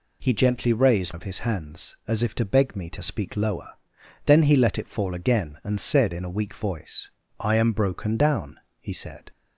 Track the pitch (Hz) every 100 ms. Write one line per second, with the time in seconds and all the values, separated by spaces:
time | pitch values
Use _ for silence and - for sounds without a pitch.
0 | _ _ 131 113 127 120 120 113 131 107
1 | 87 90 98 - 120 101 76 80 - -
2 | - 110 117 - 101 131 135 101 87 -
3 | - - 95 104 107 87 - - _ _
4 | - - - 151 147 143 117 - - -
5 | 98 90 90 117 78 73 98 104 - 143
6 | 107 87 90 95 104 - 104 82 - -
7 | - _ _ _ 107 110 113 107 98 92
8 | 107 110 151 127 73 76 _ _ - 92
9 | 82 67 - _ _